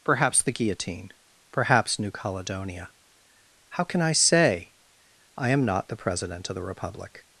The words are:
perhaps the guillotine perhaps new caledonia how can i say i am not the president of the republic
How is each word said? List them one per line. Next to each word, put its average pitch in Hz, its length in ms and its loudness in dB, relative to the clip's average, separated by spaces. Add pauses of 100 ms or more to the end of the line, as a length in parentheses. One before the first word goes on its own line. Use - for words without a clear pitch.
perhaps 135 380 4
the 139 100 -2
guillotine 95 600 -4 (380)
perhaps 123 480 2
new 104 120 -4
caledonia 95 800 -8 (800)
how - 140 -4
can 175 180 -2
i 160 120 2
say 135 600 4 (640)
i 120 120 -2
am 139 140 4
not 98 260 0
the 117 60 -8
president 90 540 -6
of 95 60 -6
the 95 80 -6
republic 92 640 -10 (160)